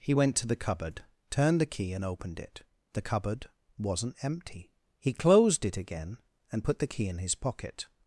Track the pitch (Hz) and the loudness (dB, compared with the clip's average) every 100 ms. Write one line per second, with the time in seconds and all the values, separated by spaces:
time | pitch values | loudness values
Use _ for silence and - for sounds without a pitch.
0 | - 139 139 - 117 117 - 92 82 - | 2 4 4 2 -2 -2 -2 -4 -6 -10
1 | - _ _ - 147 170 156 - 92 92 | -20 _ _ 2 4 4 0 -2 -6 -4
2 | 95 90 90 82 - - _ _ _ - | -4 -6 -8 -10 -12 -18 _ _ _ -8
3 | - 110 101 110 - _ _ - 104 90 | -2 -2 -2 -6 -10 _ _ -6 -4 -2
4 | 120 - 139 165 - 87 - _ _ _ | -4 -4 -4 -4 -8 -14 -16 _ _ _
5 | 135 - 160 202 226 - 104 98 87 82 | -4 2 8 8 8 2 -2 -4 -8 -8
6 | 80 113 _ _ _ 113 143 143 143 - | -8 -12 _ _ _ -2 -2 -2 -4 -2
7 | 101 87 92 - 131 - - - - _ | -4 -4 -4 -4 -4 -6 -12 -12 -18 _